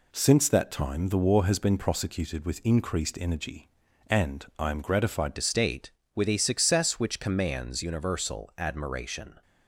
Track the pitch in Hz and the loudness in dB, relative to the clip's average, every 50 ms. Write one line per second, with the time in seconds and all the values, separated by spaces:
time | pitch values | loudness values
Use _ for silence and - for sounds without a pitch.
0 | _ _ - - - - 139 147 - - - 95 - - - - 78 67 69 78 | _ _ -6 2 6 8 8 8 6 4 4 2 2 0 -4 -4 -4 -2 -2 -2
1 | 90 95 101 95 90 95 101 104 92 95 101 - - 101 98 95 - - 85 - | 0 0 2 2 4 6 4 4 4 2 0 2 2 2 2 2 0 -2 -2 -2
2 | - 90 - - 80 - - 80 76 87 82 - - 110 117 117 - - - 85 | -4 -6 -4 -6 -6 -4 -6 -6 -4 -4 -6 -2 2 4 4 4 2 0 -2 -2
3 | 78 - - - 87 87 85 76 - - - - - _ _ _ _ _ _ _ | -2 -2 -6 -4 -2 -2 -2 -2 -4 -10 -12 -14 -18 _ _ _ _ _ _ _
4 | _ _ 107 107 87 71 67 71 - - _ - 78 76 73 76 73 - 92 104 | _ _ 2 2 2 0 -4 -10 -12 -16 _ -4 -2 -2 -2 -4 -2 0 2 2
5 | 117 110 - - 78 71 - - - - - 113 117 82 - 67 - - _ _ | 2 0 0 -2 -2 -2 -2 -4 -4 -2 0 0 0 0 -2 -6 -12 -18 _ _
6 | _ _ _ 104 104 107 104 101 - - 123 - - - 170 165 165 - - - | _ _ _ -2 0 0 2 0 0 -2 0 0 2 2 2 2 2 -2 -2 -2
7 | 117 107 - - - 104 95 95 95 80 67 64 60 60 65 - 80 85 80 80 | -4 -4 -4 -6 -4 -2 0 0 0 0 -2 -4 -6 -6 -8 -6 -6 -4 -6 -4
8 | 78 92 90 - - - - 53 52 - _ - 87 80 73 76 73 69 64 64 | -2 -4 -4 -2 -4 -6 -6 -8 -10 -14 _ -6 -6 -4 -4 -4 -6 -6 -6 -6
9 | 62 - - - - - - - _ _ _ _ _ | -6 -8 -10 -12 -12 -16 -20 -20 _ _ _ _ _